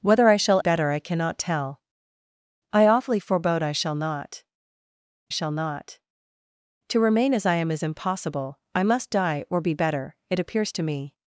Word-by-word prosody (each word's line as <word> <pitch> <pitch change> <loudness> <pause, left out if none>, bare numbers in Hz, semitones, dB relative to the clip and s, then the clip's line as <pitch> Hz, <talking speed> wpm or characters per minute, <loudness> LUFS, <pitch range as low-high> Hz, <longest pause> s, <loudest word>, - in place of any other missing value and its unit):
Whether 215 +3 +6
I 210 -1 +8
shall 195 -2 +4
better 165 -5 +2
I 145 +1 -1
cannot 165 +1 -3
tell; 145 -5 -3 0.9
I 215 0 +7
awfully 235 -1 +3
forebode 175 -3 0
I 150 -1 -1
shall 150 +1 -1
not 150 -2 -6 0.8
shall 155 -1 -3
not. 155 -1 -6 0.9
To 230 - +2
remain 225 +4 +4
as 215 -5 -1
I 175 -2 +4
am 165 -1 -1
is 155 0 -4
impossible; 155 -4 -5 0.2
I 185 - +2
must 235 +5 +1
die 175 -8 0
or 175 -1 0
be 170 -1 0
better, 155 -2 -3
it 185 - -1
appears 215 +4 -2
to 175 - -3
me. 145 -3 -6
170 Hz, 170 wpm, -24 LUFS, 150-205 Hz, 0.9 s, I